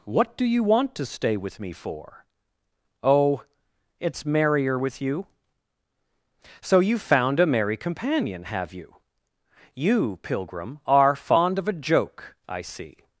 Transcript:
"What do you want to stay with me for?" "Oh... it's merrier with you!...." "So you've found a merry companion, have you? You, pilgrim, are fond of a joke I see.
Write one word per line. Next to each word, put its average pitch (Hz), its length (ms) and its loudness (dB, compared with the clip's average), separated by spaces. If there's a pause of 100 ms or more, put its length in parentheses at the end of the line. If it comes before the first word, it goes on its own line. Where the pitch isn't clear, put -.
"What 131 320 0
do 254 80 0
you 240 180 0
want 226 320 2
to 143 100 -6
stay 113 320 -2
with 95 220 -8
me 95 140 -8
for?" - 520 -12 (760)
"Oh... 143 400 2 (560)
it's - 260 -6
merrier 147 540 0
with 131 220 -6
you!...." 139 260 -4 (1300)
"So - 180 4
you've 202 220 2
found 135 380 2
a 180 60 6
merry 113 320 0
companion, 175 680 -4
have 95 280 -6
you? 87 220 -16 (800)
You, 147 460 0
pilgrim, 95 640 -8
are 139 300 4
fond 175 440 2
of 175 80 -6
a 208 60 -4
joke 147 600 -2 (140)
I 90 120 -6
see. 82 360 -14 (220)